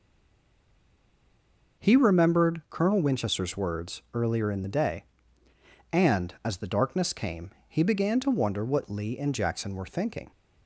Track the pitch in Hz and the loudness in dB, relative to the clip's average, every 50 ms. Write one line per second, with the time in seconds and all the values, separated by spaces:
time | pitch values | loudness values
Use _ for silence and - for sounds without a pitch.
0 | _ _ _ _ _ _ _ _ _ _ _ _ _ _ _ _ _ _ _ _ | _ _ _ _ _ _ _ _ _ _ _ _ _ _ _ _ _ _ _ _
1 | _ _ _ _ _ _ _ _ _ _ _ _ _ _ _ _ - 202 233 269 | _ _ _ _ _ _ _ _ _ _ _ _ _ _ _ _ 4 4 6 6
2 | 277 214 190 175 165 165 170 170 170 170 165 165 - _ - - 165 185 214 202 | 6 6 6 6 6 4 4 4 2 2 0 -4 -12 _ -2 0 2 2 2 2
3 | 156 143 131 120 - 107 - - 95 87 - 101 98 87 82 82 87 90 - - | 2 0 0 0 -2 -4 -2 -4 -4 -4 -2 -2 -2 -2 -2 -4 -6 -8 -12 -16
4 | _ _ - 120 117 117 113 117 107 104 101 98 95 98 101 143 156 107 82 85 | _ _ -4 -2 0 0 0 0 0 0 -2 -2 -4 -2 -2 0 0 0 -2 -6
5 | _ _ _ _ _ _ _ _ _ _ _ _ _ - - _ _ _ - 175 | _ _ _ _ _ _ _ _ _ _ _ _ _ -20 -20 _ _ _ 0 2
6 | 190 151 110 92 90 87 - - - 120 98 - - 92 107 101 127 131 - 185 | 4 4 2 2 0 -4 -10 -6 -6 -6 -6 -4 -6 -2 0 0 0 2 0 -4
7 | 175 - - - - 92 82 82 85 95 - _ _ _ - 151 165 190 226 196 | -2 -2 -4 -6 -6 -6 -6 -8 -12 -14 -16 _ _ _ -2 -2 0 0 0 0
8 | 196 202 226 254 254 277 254 180 113 104 95 101 107 123 139 147 - - 104 104 | 0 0 0 0 0 0 0 0 0 0 0 -2 -4 -2 -2 -2 -2 -4 -8 -6
9 | 104 107 123 - 143 143 135 - 101 82 82 - - 101 98 95 92 - - - | -4 -6 -6 -4 -4 -4 -2 0 -2 -2 -2 -4 -8 -8 -8 -8 -10 -8 -6 -6
10 | 208 233 - - - - _ _ _ _ _ _ _ | -6 -4 -6 -10 -14 -14 _ _ _ _ _ _ _